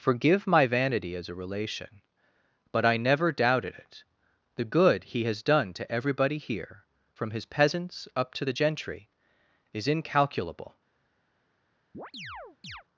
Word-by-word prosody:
Forgive 145 - +3
my 165 -6 +7
vanity 125 -8 0
as 90 -1 -9
a 90 - -9
relation, 100 +2 -8 0.7
but 115 - 0
I 115 0 +5
never 145 +8 +3
doubted 125 -3 +1
it. - - -20 0.5
The 120 - -4
good 170 +11 +4
he 120 -2 -4
has 110 -2 -3
done 145 -10 +3
to - - -10
everybody 135 +4 0
here, 145 - -9 0.3
from 120 -2 -7
his 110 -1 -7
peasants 175 +5 0
up 130 0 -2
to - - -4
the 135 -2 -1
gentry, 150 -6 -2 0.7
is 105 +4 -6
incalculable. 145 -2 -1
130 Hz, 130 wpm, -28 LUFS, 115-150 Hz, 0.7 s, my